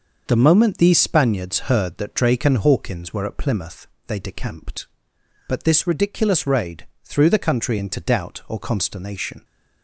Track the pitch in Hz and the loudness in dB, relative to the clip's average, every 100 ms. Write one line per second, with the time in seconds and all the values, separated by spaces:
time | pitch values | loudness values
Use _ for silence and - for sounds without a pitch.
0 | _ _ - 117 135 190 226 - 175 170 | _ _ 0 4 6 6 4 4 4 4
1 | - 156 127 98 92 - - 120 92 - | 2 2 2 0 -4 -8 0 0 0 -4
2 | 104 - 120 127 143 127 147 131 - 87 | -8 0 0 2 2 2 4 2 0 -8
3 | 87 107 98 - 139 110 82 - - _ | -6 -6 -4 -2 -2 -2 -6 -16 -20 _
4 | - 104 98 - 113 82 - - - _ | -8 -6 -6 -4 -4 -4 -10 -10 -16 _
5 | _ _ _ _ - 131 - 160 - 151 | _ _ _ _ -6 -2 0 0 0 -2
6 | 202 - 214 175 139 135 87 82 - _ | -2 0 0 0 0 0 -2 -10 -16 _
7 | _ - 160 202 - 127 - 107 98 - | _ 2 4 4 0 -2 0 -2 -2 -4
8 | 107 113 87 - - 110 - 107 - 92 | 0 0 -2 -12 -8 -8 -2 -4 -4 -8
9 | 98 98 - - _ _ _ _ | -10 -8 -10 -12 _ _ _ _